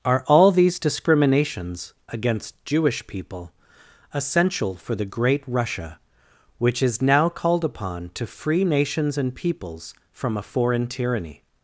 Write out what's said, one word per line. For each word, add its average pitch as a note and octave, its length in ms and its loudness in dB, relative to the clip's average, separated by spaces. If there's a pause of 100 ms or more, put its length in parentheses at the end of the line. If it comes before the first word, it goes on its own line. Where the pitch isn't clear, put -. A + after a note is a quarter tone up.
Are B2+ 240 0
all E3+ 220 8
these F3+ 300 4
discriminations C#3+ 1120 0 (160)
against A2+ 460 -4 (100)
Jewish D#3 400 0
people F2+ 480 -10 (640)
essential C#3+ 600 0
for A2+ 200 -6
the G#2 100 -4
great B2 400 0
Russia, A2+ 540 -6 (580)
which A#2+ 240 0
is B2 220 0
now C#3+ 260 4
called E3+ 340 0
upon F2+ 520 -6
to A#2 100 -6
free E3 400 -2
nations D3 500 0
and C3 200 -2
peoples F2+ 580 -6 (200)
from A2 240 -4
a G#2 40 -4
foreign A#2+ 460 -2
tyranny? A#2 560 -6 (200)